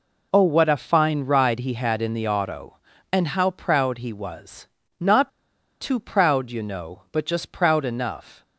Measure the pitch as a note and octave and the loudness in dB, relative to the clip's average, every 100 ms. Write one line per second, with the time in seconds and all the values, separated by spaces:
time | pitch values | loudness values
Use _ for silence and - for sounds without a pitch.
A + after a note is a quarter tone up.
0 | _ _ _ G3+ F#3 D3+ D#3 C#3+ - D#3+ | _ _ _ 4 4 4 4 2 2 2
1 | D#3 D3+ C3+ C#3 B2+ A#2 B2+ A#2 B2 A2 | 4 0 2 2 2 0 -4 -4 -2 -2
2 | A2+ A2+ A2 G#2 G2 D2+ C#2 _ _ _ | -2 -2 -2 -2 -2 -8 -14 _ _ _
3 | _ F#3+ D#3+ F3 F#3 - - D3 C3 A#2+ | _ -2 0 -2 -2 -2 0 2 2 -4
4 | A#2+ G2+ F#2+ D#2+ - - - _ _ _ | -8 -8 -10 -10 -16 -20 -20 _ _ _
5 | F3+ A3 C4+ _ _ _ _ _ - B3+ | 2 2 2 _ _ _ _ _ -8 -8
6 | - G3+ E3+ C3+ B2 A#2+ G#2 F#2+ E2 F2+ | -2 2 4 2 -2 -6 -6 -8 -8 -14
7 | _ D#3 D3+ E3+ - - E3+ D#3 C3 A#2+ | _ -6 -4 -6 -6 0 2 2 -2 -4
8 | A#2+ D2+ - - _ | -6 -8 -16 -20 _